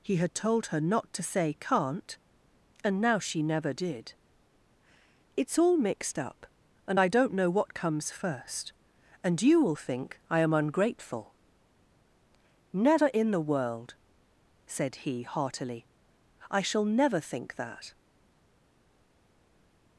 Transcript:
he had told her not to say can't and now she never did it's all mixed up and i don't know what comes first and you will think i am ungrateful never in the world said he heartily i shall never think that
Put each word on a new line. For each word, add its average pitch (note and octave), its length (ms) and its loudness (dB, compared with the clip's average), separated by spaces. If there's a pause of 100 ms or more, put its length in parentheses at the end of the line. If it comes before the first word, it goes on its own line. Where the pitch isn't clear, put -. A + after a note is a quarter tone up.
he - 160 0
had E3+ 160 0
told A3+ 340 0
her D#3 140 -2
not F#3 320 0
to F#3 100 -8
say D#3+ 360 -2
can't F3+ 580 -2 (680)
and G3 160 0
now A3+ 200 2
she D#3+ 240 -2
never D#3 280 0
did C#3+ 440 -8 (1200)
it's C4+ 220 0
all F4 180 6
mixed - 400 0
up - 300 -8 (400)
and - 120 2
i F#3 120 6
don't A#3+ 240 4
know F#3 180 2
what G3+ 300 -2
comes D#3 320 -2
first - 600 -8 (520)
and F3 180 0
you D#4+ 180 6
will F3 140 2
think - 460 -6 (100)
i E3 80 2
am D#3+ 140 4
ungrateful D3+ 840 -2 (1400)
never D4 360 4
in A3 240 2
the E3+ 100 2
world B2 540 -2 (720)
said - 340 -6
he B2 200 -4
heartily B2+ 640 -6 (640)
i G3 140 -2
shall G#3 220 0
never A3+ 340 2
think - 380 -8
that A#2 380 -10 (2000)